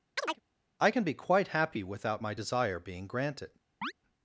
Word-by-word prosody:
I - - +8
can 250 -3 +2
be - - 0
quite 185 +1 +4
happy 160 - +1
without 105 +3 -3
my 105 -1 -3
desire 115 -1 0
being 90 +2 -11
granted." 140 +6 -3
115 Hz, 140 wpm, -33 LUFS, 100-160 Hz, -, I